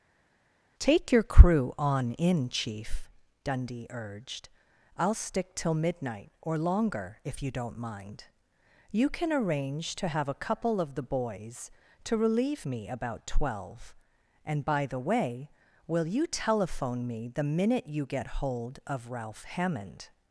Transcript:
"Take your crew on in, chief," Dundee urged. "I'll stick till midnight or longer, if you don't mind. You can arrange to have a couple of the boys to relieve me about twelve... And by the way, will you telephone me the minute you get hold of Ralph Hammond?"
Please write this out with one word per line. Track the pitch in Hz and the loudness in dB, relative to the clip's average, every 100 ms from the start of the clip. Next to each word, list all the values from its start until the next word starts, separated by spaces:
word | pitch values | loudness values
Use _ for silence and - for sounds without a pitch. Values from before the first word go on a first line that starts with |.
| _ _ _ _ _ _ _ _ | _ _ _ _ _ _ _ _
"Take | - 330 - | 2 2 4
your | 240 | 2
crew | 220 - 180 160 127 - | 10 12 12 12 0 -2
on | 147 135 120 | 0 0 -2
in, | 120 170 180 123 | -2 0 0 -2
chief," | - - 107 107 - - - _ _ | -6 -6 -8 -2 -2 -2 -18 _ _
Dundee | - 131 123 120 117 | -6 -6 -6 -10 -12
urged. | 123 107 101 131 - - _ _ _ _ | -12 -12 -14 -14 -16 -16 _ _ _ _
"I'll | - 175 | -2 -2
stick | 220 - 190 269 | -2 -6 -6 -6
till | - 170 | -6 -2
midnight | 156 165 175 135 104 - _ | 0 -2 -2 -8 -8 -14 _
or | 160 160 | -6 -4
longer, | 170 190 220 113 90 107 | -2 0 -2 -4 -10 -12
if | 143 - | -12 -6
you | 139 | -6
don't | 127 120 110 | -6 -8 -8
mind. | 117 101 98 - - _ _ _ _ _ _ | -10 -12 -16 -18 -20 _ _ _ _ _ _
You | 208 285 | -2 -2
can | - 330 | -2 -2
arrange | 294 202 143 135 147 165 - | 0 0 -2 -4 -6 -8 -6
to | 180 | -4
have | 151 139 | -2 -4
a | |
couple | 135 - 220 233 208 | -6 -6 -4 -2 -2
of | 151 135 | -4 -6
the | |
boys | 123 135 120 98 110 123 - - _ _ - | -4 -4 -4 -8 -14 -14 -18 -20 _ _ -4
to | 226 | 0
relieve | 226 226 269 294 | 2 2 -2 -4
me | 139 123 98 | -6 -8 -8
about | 123 123 95 - | -8 -8 -8 2
twelve... | - 147 104 92 98 - - _ _ _ _ | 4 4 -2 -10 -16 -20 -20 _ _ _ _
And | - 151 | -6 -4
by | 139 147 139 | 0 -2 -2
the | 131 | -6
way, | 131 233 143 120 147 _ _ _ - | -2 -2 -2 -6 -16 _ _ _ -4
will | 170 160 | -2 -2
you | 226 339 | -2 -4
telephone | - - 220 175 - 131 123 123 | -4 0 0 0 -2 -4 -4 -6
me | 113 117 | -6 -8
the | 120 | -4
minute | 147 156 202 247 - | -2 0 0 0 -2
you | 151 139 | -8 -4
get | 135 - - | -6 -4 -4
hold | 139 123 117 135 - | -4 -4 -8 -12 -8
of | 135 120 | -8 -8
Ralph | 120 110 107 | -10 -10 -14
Hammond?" | - - 180 139 95 - - _ _ | -12 -4 -4 -4 -10 -18 -20 _ _